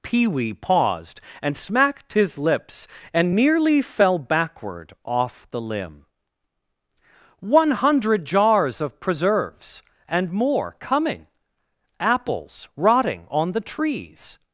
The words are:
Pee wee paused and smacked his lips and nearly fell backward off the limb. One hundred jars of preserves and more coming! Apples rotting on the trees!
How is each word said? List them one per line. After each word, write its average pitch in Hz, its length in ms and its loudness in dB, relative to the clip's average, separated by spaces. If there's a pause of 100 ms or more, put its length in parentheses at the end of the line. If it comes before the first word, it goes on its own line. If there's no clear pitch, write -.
Pee 240 240 0
wee 127 260 -2
paused 107 680 -2 (200)
and 143 140 -4
smacked 269 580 -2
his 208 240 2
lips 143 500 -4 (260)
and 175 220 2
nearly 302 460 4
fell 185 380 2
backward 123 760 -4 (120)
off 123 460 -2
the 120 100 -6
limb. 95 460 -8 (1300)
One 302 320 4
hundred 220 540 2
jars 196 560 2
of 147 200 -6
preserves 170 840 -2 (260)
and 175 240 -2
more 208 480 -2
coming! 269 480 -4 (720)
Apples 170 760 -4
rotting 180 540 2
on 160 220 -2
the 214 80 -2
trees! 208 800 -8 (160)